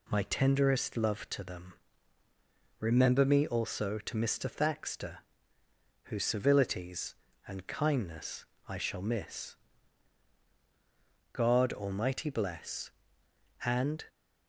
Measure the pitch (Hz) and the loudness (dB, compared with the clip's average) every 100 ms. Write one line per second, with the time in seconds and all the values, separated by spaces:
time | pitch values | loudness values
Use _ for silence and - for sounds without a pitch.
0 | - 104 101 - 135 139 139 131 - - | 0 -2 0 2 4 4 4 2 0 0
1 | 110 104 - - 92 90 90 - _ _ | 0 0 -6 -8 -8 -10 -12 -18 _ _
2 | _ _ _ _ _ _ _ _ 110 120 | _ _ _ _ _ _ _ _ 2 6
3 | 127 127 139 143 151 117 110 - 101 107 | 6 6 6 4 4 0 -2 -2 -2 -2
4 | - 107 113 - - - 151 143 - - | -4 -2 -2 -2 -6 0 -2 -2 -8 -8
5 | 87 87 _ _ _ _ _ _ _ _ | -10 -10 _ _ _ _ _ _ _ _
6 | - 104 - 107 127 143 127 - 90 90 | -8 -4 -2 2 4 6 4 -2 -8 -8
7 | - - _ _ - 98 - - 151 139 | -10 -12 _ _ -10 -10 -8 -2 0 0
8 | 90 80 - - - _ - 95 - 92 | -2 -8 -10 -12 -16 _ -10 -6 -4 -4
9 | 101 117 80 - - - _ _ _ _ | -2 -2 -4 -12 -12 -16 _ _ _ _
10 | _ _ _ _ _ _ _ _ _ _ | _ _ _ _ _ _ _ _ _ _
11 | _ _ _ - 120 123 127 - 101 98 | _ _ _ 0 4 4 2 -2 -4 -2
12 | 120 131 151 117 98 85 - - - _ | -2 -2 -4 -2 -2 -4 -10 -10 -12 _
13 | _ _ _ _ _ _ 123 123 139 156 | _ _ _ _ _ _ -2 0 0 -4
14 | - _ _ _ | -10 _ _ _